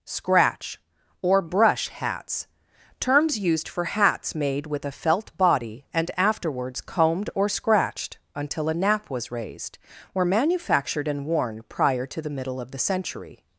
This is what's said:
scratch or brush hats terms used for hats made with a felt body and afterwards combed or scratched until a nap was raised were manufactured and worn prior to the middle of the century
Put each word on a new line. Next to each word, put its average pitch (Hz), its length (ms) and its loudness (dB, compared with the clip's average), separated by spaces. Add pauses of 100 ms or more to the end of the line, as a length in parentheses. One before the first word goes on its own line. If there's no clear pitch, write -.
scratch - 760 0 (400)
or 190 220 4
brush 170 460 2
hats - 580 -6 (520)
terms 277 380 2
used 175 320 0
for 175 160 -2
hats 185 480 0
made 143 320 -2
with 147 180 -4
a 143 80 -4
felt 170 460 0
body 127 560 2
and 165 240 0
afterwards 143 640 0
combed 175 540 2
or 196 120 2
scratched - 720 0 (160)
until 147 340 -4
a 160 60 0
nap 202 380 0
was 123 200 -4
raised 110 480 -8 (360)
were 185 100 2
manufactured 190 840 0
and 143 200 -4
worn 123 420 -2
prior 135 380 0
to 151 160 -8
the 147 100 -6
middle 131 300 -4
of 123 80 -10
the 135 80 -10
century 120 680 -6 (140)